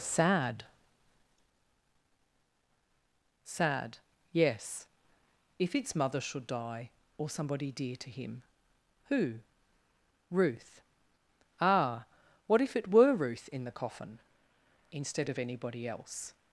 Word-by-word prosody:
Sad... 145 - +3 2.8
sad... - - -1 0.3
yes, 165 -11 +1 0.7
if 180 +5 0
its 270 -7 -1
mother 140 -2 +1
should 130 0 -6
die 115 -1 -6 0.3
or 150 0 -3
somebody 145 -2 -4
dear 130 -1 -6
to 130 - -11
him. 125 -1 -10 0.7
Who? 130 - 0 0.9
Ruth. 175 -10 0 0.8
Ah, 165 - +4 0.4
what 220 +3 +6
if 270 -3 0
it 210 -4 -3
were 245 +5 +11
Ruth 125 - -3
in 130 -3 -7
the 120 - -9
coffin. 115 -2 -9 0.7
Instead 145 +1 -3
of 140 - -4
anybody 120 -1 -6
else. 115 - -8
135 Hz, 100 wpm, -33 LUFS, 120-175 Hz, 2.8 s, were